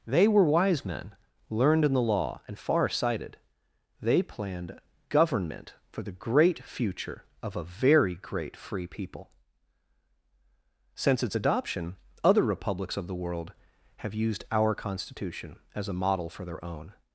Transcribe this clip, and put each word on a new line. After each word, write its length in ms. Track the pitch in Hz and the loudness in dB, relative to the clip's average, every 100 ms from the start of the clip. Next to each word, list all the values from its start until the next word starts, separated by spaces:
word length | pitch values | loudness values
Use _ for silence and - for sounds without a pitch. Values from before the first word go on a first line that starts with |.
They 220 | - 139 214 | 2 4 6
were 160 | 208 | 6
wise 400 | 165 156 196 170 | 6 4 4 2
men, 320 | 95 80 - - _ _ _ | 0 -6 -6 -16 _ _ _
learned 360 | 110 139 160 | 2 4 6
in 100 | 151 | 4
the 80 | 135 | 2
Law, 400 | 117 101 67 - - | 2 2 0 -4 -12
and 120 | 104 | -8
far 300 | - 156 127 | -2 0 0
sighted. 500 | - 120 113 - - _ _ _ _ _ _ | 0 -2 -2 -6 -14 _ _ _ _ _ _
They 220 | 110 147 | 2 2
planned 580 | 185 - 101 90 87 - _ _ _ | 0 -6 -6 -4 -8 -12 _ _ _
Government 680 | 147 160 113 85 52 - - _ | 2 4 2 -2 -6 -12 -20 _
for 120 | - | -10
the 100 | 98 | -10
great 500 | 90 117 127 170 170 | -8 0 4 4 2
future 640 | - - 110 - - - _ _ | -12 -4 -4 -2 -10 -12 _ _
of 140 | 110 90 | -8 -6
a 80 | |
very 500 | 82 90 127 156 101 | -8 2 6 6 4
great 420 | 90 - 95 78 - | -2 -6 -4 -4 -10
Free 300 | - 95 87 | -8 -6 -6
People. 440 | - 92 82 95 _ _ _ _ _ _ _ _ _ _ _ _ _ _ _ _ | -8 -10 -10 -16 _ _ _ _ _ _ _ _ _ _ _ _ _ _ _ _
Since 300 | - - 131 | -2 0 2
its 120 | 113 | 0
adoption, 640 | 110 120 214 - 98 85 95 - - | 0 0 0 -2 -6 -6 -10 -20 0
other 180 | 170 202 | 4 4
Republics 540 | 127 90 - 92 95 - | 2 0 -2 -4 -4 -6
of 100 | 87 | -6
the 80 | |
world 380 | 90 87 87 80 - _ _ _ _ | -6 -4 -4 -8 -14 _ _ _ _
have 160 | 107 | -8
used 300 | 107 113 104 - | -2 -2 -2 -2
our 240 | 110 110 | 2 2
Constitution 840 | 107 107 95 - - 98 - - - _ | 0 -4 -6 -8 -8 -8 -8 -14 -16 _
as 140 | - 98 | -8 -4
a 60 | |
model 340 | 92 92 92 82 | -2 0 0 -4
for 160 | - | -8
their 180 | 87 85 | -8 -8
own. 300 | 87 80 80 - _ | -8 -10 -12 -18 _